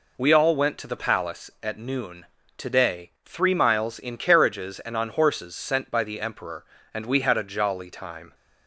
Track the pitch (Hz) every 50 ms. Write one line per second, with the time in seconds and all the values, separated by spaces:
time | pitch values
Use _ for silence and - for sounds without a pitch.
0 | _ _ _ - 127 143 156 156 151 165 160 139 143 147 - - - 120 120 -
1 | - 123 110 95 87 87 85 - - - _ _ - 110 - 104 113 127 135 131
2 | 110 90 87 87 87 _ _ _ _ _ _ - - 131 120 127 127 107 90 87
3 | 87 _ _ _ _ - - - 175 185 185 175 139 120 110 107 110 117 113 -
4 | - 123 120 117 - 180 175 165 143 117 98 101 92 95 98 - - 117 117 113
5 | 113 113 - 156 156 151 - - 90 87 - - - - 139 131 131 _ - 117
6 | 110 107 107 104 104 113 107 - 90 82 82 78 - _ - _ _ _ - 110
7 | 110 117 135 139 127 135 120 113 101 98 98 104 104 101 95 92 92 90 - -
8 | 95 87 82 82 85 - _ _ _ _ _ _ _